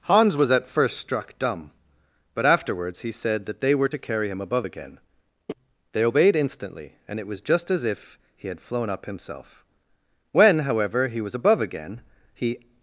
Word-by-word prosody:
Hans 215 -2 +6
was 145 -3 +3
at 130 - +3
first - - +1
struck - - -6
dumb, 75 -3 -4 0.6
but - - -2
afterwards 90 0 +2
he 115 - -5
said 110 -3 -3
that 105 - -9
they 135 +1 +4
were 135 -1 +1
to 150 +2 -5
carry 110 -5 -3
him 95 0 -7
above 125 +5 -2
again. - - -12 0.9
They 110 - +1
obeyed 145 +11 +5
instantly, 145 -3 -5
and 105 - -7
it 105 - -7
was 105 -2 -8
just 170 - 0
as 180 -10 0
if 105 -4 -6 0.2
he - - -9
had - - -10
flown 120 -3 -4
up 95 - -7
himself. - - -13 0.7
When, 200 -7 +7
however, 125 -1 0
he 115 -2 -5
was 105 +3 -8
above 205 - +3
again, 100 +9 -7 0.3
he 120 0 -4
120 Hz, 180 wpm, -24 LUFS, 105-140 Hz, 0.9 s, When